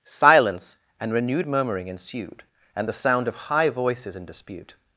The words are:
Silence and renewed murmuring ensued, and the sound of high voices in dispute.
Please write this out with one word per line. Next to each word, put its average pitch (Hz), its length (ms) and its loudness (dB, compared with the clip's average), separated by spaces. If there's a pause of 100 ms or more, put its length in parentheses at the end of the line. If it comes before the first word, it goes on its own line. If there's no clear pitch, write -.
Silence 135 720 4 (220)
and 113 140 -4
renewed 127 340 0
murmuring 123 400 -2
ensued, 92 560 -12 (320)
and 107 140 -2
the 110 40 -4
sound 123 360 0
of 110 80 -6
high 156 320 0
voices 123 480 -4
in 92 120 -12
dispute. - 500 -16 (200)